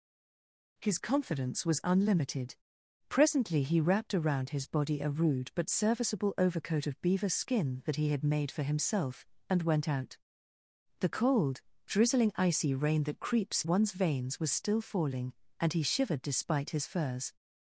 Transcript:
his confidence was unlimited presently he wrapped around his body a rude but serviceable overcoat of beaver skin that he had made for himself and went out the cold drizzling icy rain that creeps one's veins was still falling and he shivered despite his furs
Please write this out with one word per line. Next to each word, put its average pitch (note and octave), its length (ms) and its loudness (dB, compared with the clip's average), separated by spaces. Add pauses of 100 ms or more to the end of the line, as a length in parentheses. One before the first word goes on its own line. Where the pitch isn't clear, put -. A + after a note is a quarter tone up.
(800)
his G3 200 -2
confidence C#3+ 640 -2
was D#3+ 180 0
unlimited F3+ 720 0 (540)
presently A#3+ 540 2
he D#3+ 180 2
wrapped F#3+ 320 0
around D3 360 0
his C#3 180 -4
body D3 340 0
a D3+ 80 -2
rude C#3+ 460 0
but E3 160 -2
serviceable G#3+ 680 0
overcoat E3+ 480 0
of C#3+ 160 -4
beaver F#3 280 2
skin C#3 560 -2
that C#3+ 100 0
he D3+ 140 2
had C#3 140 0
made D3 280 2
for D3 100 -4
himself D3 640 -2 (240)
and F3+ 140 2
went D#3 240 2
out C3+ 320 -4 (800)
the E3 100 0
cold G#3+ 540 2 (240)
drizzling A3+ 500 2
icy E3 380 2
rain D3+ 300 0
that D3 160 -4
creeps - 460 -2
one's G3 300 2
veins C#3+ 480 -2
was D#3 100 -2
still G#3+ 300 -2
falling C3 540 -4 (260)
and E3 140 2
he E3 80 0
shivered D#3+ 400 -2
despite D3 480 -4
his D3+ 160 -4
furs B2+ 480 -4 (280)